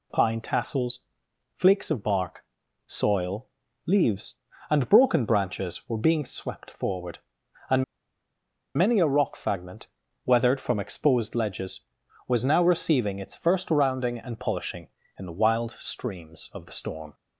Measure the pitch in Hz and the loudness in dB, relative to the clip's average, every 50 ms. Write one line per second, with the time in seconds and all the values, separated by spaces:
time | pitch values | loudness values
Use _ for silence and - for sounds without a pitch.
0 | _ _ - - 123 113 113 113 - - - 123 113 - - 135 123 123 - - | _ _ 0 0 0 0 0 -4 -4 -2 -2 -2 -2 -2 -2 -2 -2 -2 -4 -6
1 | _ _ _ _ _ _ _ _ _ _ _ _ - 185 196 190 - - 156 110 | _ _ _ _ _ _ _ _ _ _ _ _ 4 4 4 4 0 -4 -4 -2
2 | - 110 101 95 92 87 _ - _ _ _ _ _ _ _ _ _ - - - | 0 0 0 0 0 -4 _ -18 _ _ _ _ _ _ _ _ _ -10 -4 0
3 | - 110 104 95 90 90 95 113 - _ _ _ _ _ _ _ _ - 190 202 | 2 2 2 2 0 -2 -4 -6 -8 _ _ _ _ _ _ _ _ 0 2 4
4 | 165 117 101 101 - - - _ _ _ - - - - 151 151 127 - 202 226 | 4 2 0 -2 -6 -12 -14 _ _ _ -20 -20 -4 -2 0 0 2 6 6 6
5 | 262 - - 151 117 - 113 101 98 92 - - - 107 - - _ - 117 107 | 6 6 2 0 2 2 2 0 0 -2 -4 -4 -4 -4 -4 -6 _ -6 -4 0
6 | 107 156 165 156 143 - - - - 131 98 - - - - _ - 107 95 90 | 2 2 2 2 0 -2 -4 -2 -4 -6 -8 -8 -16 -20 -10 _ -4 -4 -4 -4
7 | 87 87 85 - _ _ _ _ _ _ _ - - - 131 131 131 _ _ _ | -6 -8 -10 -12 _ _ _ _ _ _ _ -20 -2 0 0 0 0 _ _ _
8 | _ _ _ _ _ _ _ _ _ _ _ _ _ _ _ 139 180 226 240 208 | _ _ _ _ _ _ _ _ _ _ _ _ _ _ _ 0 2 2 4 2
9 | 170 147 135 143 143 143 - - - 110 101 92 90 90 92 107 - _ _ _ | 2 4 4 2 2 2 -2 -6 -4 -4 -2 -2 -4 -10 -12 -12 -14 _ _ _
10 | _ _ _ _ _ 127 123 120 120 123 135 135 - - 117 104 98 - - - | _ _ _ _ _ 2 2 4 4 2 2 0 0 -2 -2 -2 0 -4 -6 0
11 | - 151 131 120 110 - - 117 113 104 98 - 98 92 - - _ _ _ _ | 2 2 2 2 0 -2 -2 -2 -2 -2 -4 -6 -6 -6 -6 -8 _ _ _ _
12 | _ _ _ - _ - 127 113 113 135 151 175 170 175 175 160 - - 156 131 | _ _ _ -20 _ 0 0 0 2 2 2 4 4 2 2 2 2 2 2 2
13 | 107 104 95 98 95 - - - - 165 190 180 - - 160 147 139 135 131 131 | 2 0 -4 -4 -6 -8 -10 -2 0 0 0 0 0 0 2 2 2 2 0 -2
14 | 127 120 120 120 - 123 113 - - 120 101 90 - - - 87 85 _ _ _ | -2 -4 -4 -4 -6 -8 -8 -4 -2 -2 -2 -2 -4 -8 -10 -10 -14 _ _ _
15 | _ _ _ - 98 87 85 92 107 113 113 117 117 117 - - - - - - | _ _ _ -10 -8 -8 -2 2 2 2 4 2 -2 -6 -8 -8 -8 -8 -8 -4
16 | - 117 95 90 82 78 80 - - - - 98 85 - - - - 110 80 80 | -4 -6 -6 -6 -12 -12 -12 -12 -12 -10 -10 -12 -10 -8 -8 -6 -6 -6 -6 -6
17 | 78 76 - _ _ _ _ | -10 -12 -14 _ _ _ _